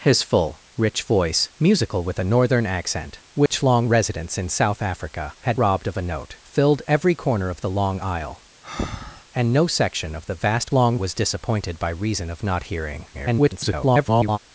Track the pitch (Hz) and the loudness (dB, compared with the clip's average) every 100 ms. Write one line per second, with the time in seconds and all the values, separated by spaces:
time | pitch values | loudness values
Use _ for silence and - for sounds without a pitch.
0 | 151 123 - 104 78 - - - 110 - | 4 2 2 2 2 -6 -14 -2 -2 -2
1 | - 107 85 - - - 175 208 107 95 | 0 2 2 -2 -4 2 4 4 2 -2
2 | 87 90 92 120 123 123 104 92 - - | -2 -2 2 2 4 2 0 -4 -4 -6
3 | 71 - - - 143 - 139 120 120 117 | -8 -16 -10 0 0 2 4 4 4 2
4 | 104 - 85 - 90 - 110 104 101 87 | 2 -6 -6 -6 -6 0 0 0 -4 -4
5 | - - 73 - - 113 107 95 - 95 | -8 -8 -10 -6 -4 0 2 0 -2 -4
6 | 87 78 - - - - 143 143 - 147 | -4 -6 -10 -20 -4 2 2 2 0 2
7 | 180 170 147 110 92 87 101 98 98 95 | 2 0 0 0 -2 -4 -2 0 0 0
8 | 95 85 76 76 - _ - - - - | -4 -4 -6 -12 -20 _ -14 -8 -6 -8
9 | - - - 131 117 131 170 - 104 - | -12 -18 -8 -2 2 2 2 0 -2 -2
10 | 82 80 - 92 107 113 - 135 120 117 | -8 -8 -8 -2 0 0 2 4 4 2
11 | 92 - 107 98 - 107 92 80 85 85 | -2 -2 -4 -4 -2 -2 -4 -4 -4 -2
12 | 107 98 85 82 101 90 - 82 78 76 | -4 -2 -6 -6 -4 -4 -4 -6 -6 -10
13 | - 71 71 117 143 - - 87 131 127 | -14 -8 -2 4 2 2 -4 0 2 2
14 | 147 113 107 104 _ | 4 2 2 -2 _